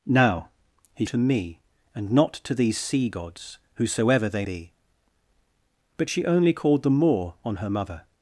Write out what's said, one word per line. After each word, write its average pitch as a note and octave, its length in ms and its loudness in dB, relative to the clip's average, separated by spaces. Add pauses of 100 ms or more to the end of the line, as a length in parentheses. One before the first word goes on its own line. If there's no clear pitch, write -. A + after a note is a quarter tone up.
"Now," B2 440 2 (460)
he A2 120 -2
to - 100 -6
me, A#2 440 -2 (340)
and G#2 160 -8
not C#3+ 220 2 (120)
to C3+ 100 -6
these A#2 240 0
sea C3 300 -2
gods, E2+ 500 -12 (160)
whosoever A2+ 540 0
they G2+ 180 -4
be." F2+ 300 -8 (1300)
But D#3 120 -2
she F3+ 160 -2
only F3 260 4
called D3 300 2
the C#3+ 80 2
more C3+ 540 2
on A2 120 -4
her G2+ 140 -6
mother. G2 340 -4 (180)